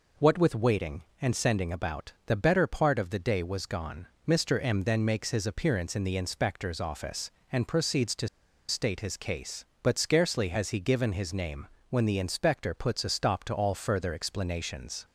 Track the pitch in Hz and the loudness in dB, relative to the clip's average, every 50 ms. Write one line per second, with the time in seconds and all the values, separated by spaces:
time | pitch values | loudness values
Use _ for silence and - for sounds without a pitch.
0 | _ _ _ - 143 151 160 175 175 160 - 117 104 123 107 92 90 78 71 - | _ _ _ 4 4 4 6 6 4 4 4 4 2 4 4 2 0 -4 -6 -8
1 | - _ _ _ - 131 110 - - 131 110 98 92 82 90 82 - 85 78 73 | -12 _ _ _ 0 0 0 2 2 2 2 2 0 -2 -2 -2 -2 -4 -4 -6
2 | - - - _ _ - 113 101 - 160 185 190 170 - - - 160 147 135 113 | -8 -12 -20 _ _ -2 0 4 4 4 6 4 2 2 2 2 2 2 4 2
3 | 98 90 107 98 87 123 107 92 85 87 98 95 - - - 87 80 76 71 78 | -2 -2 -4 -2 0 0 0 0 0 -2 -4 -6 -4 -4 -6 -6 -6 -6 -10 -12
4 | 90 - _ _ _ - 165 165 - - 143 107 - 127 107 98 92 117 113 110 | -14 -16 _ _ _ 2 2 2 4 0 0 2 2 2 2 2 2 2 2 2
5 | 110 110 110 107 - - - 113 92 107 - - - 165 120 92 85 82 - 107 | 2 2 0 0 -2 -2 -2 -2 -2 -2 -4 0 0 2 2 2 0 -2 -4 -2
6 | 98 95 92 92 92 - - _ 127 104 - - - 92 82 - 90 80 76 - | -2 0 0 0 -2 -4 -2 _ -2 -2 -2 -4 -6 -6 -4 -4 -4 -6 -6 -6
7 | - - - - - - _ _ _ _ - 127 113 - - 165 156 - - 143 | -8 -8 -8 -8 -10 -10 _ _ _ _ -2 -2 -2 0 0 0 0 2 0 0
8 | 120 107 - - - - _ _ _ _ _ _ _ - - - - 113 92 - | 0 0 -2 -4 -4 -6 _ _ _ _ _ _ _ -6 -4 -2 0 -2 -2 -2
9 | - 92 - - - - 87 69 64 - - - - _ _ _ - 127 120 - | -6 -8 -8 -6 -6 -6 -6 -6 -6 -10 -12 -12 -14 _ _ _ 0 0 2 2
10 | - - 156 160 175 - - 131 104 87 85 110 98 - - 104 90 - 131 117 | 2 4 4 4 4 2 0 -2 -2 0 0 -2 -2 -2 -4 -2 2 2 2 2
11 | 127 113 92 98 101 82 101 95 90 80 71 71 - - - _ _ _ - 123 | 2 0 0 -2 -4 -2 -2 -4 -4 -4 -6 -8 -12 -14 -20 _ _ _ 0 2
12 | 117 107 101 95 92 87 - - - 165 135 _ - 87 82 _ - 117 110 - | 2 4 2 2 0 -2 -2 0 2 2 2 _ -2 -6 -4 _ -2 -2 -2 -2
13 | - 95 - - - 117 98 - - - - 87 104 101 95 - - - 107 92 | -2 -4 -2 0 2 2 2 0 -2 -4 -2 0 0 0 0 -2 -2 0 0 0
14 | 82 90 78 - - - - 101 95 87 85 85 82 - - 69 62 57 - - | 0 -2 -4 -4 -6 -6 -4 -4 -2 -2 -2 -4 -4 -6 -8 -10 -10 -10 -12 -12
15 | - _ | -12 _